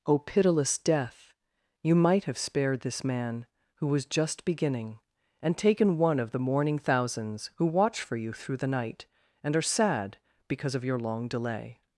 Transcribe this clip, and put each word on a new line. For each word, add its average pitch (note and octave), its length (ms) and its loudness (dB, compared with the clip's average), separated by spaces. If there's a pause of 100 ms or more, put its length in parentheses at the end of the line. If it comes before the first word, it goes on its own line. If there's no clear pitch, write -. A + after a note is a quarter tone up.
O, D3 100 6
pitiless E3+ 600 2
Death, - 560 -2 (480)
you D#3+ 100 4
might E3+ 300 6
have - 140 -4
spared C3+ 440 -2
this - 220 -6
man, A#2+ 420 -4 (300)
who - 100 -6
was C#3+ 220 0
just - 380 -4
beginning, B2+ 520 -4 (460)
and E3 120 0
taken G#3 440 2
one D#3+ 200 4
of A2+ 120 -4
the B2+ 80 -4
mourning C#3+ 400 0
thousands A#2 800 -2
who E3+ 100 2
watch F#3+ 340 0
for - 160 -6
you A2+ 160 -4
through C3 260 -8
the C3+ 100 -4
night, B2+ 400 -4 (360)
and D3+ 140 0
are D#3+ 40 4
sad C#3+ 560 0 (300)
because C3+ 260 -4
of B2+ 120 -4
your B2+ 140 0
long A2+ 280 -4
delay. A#2 540 -6 (160)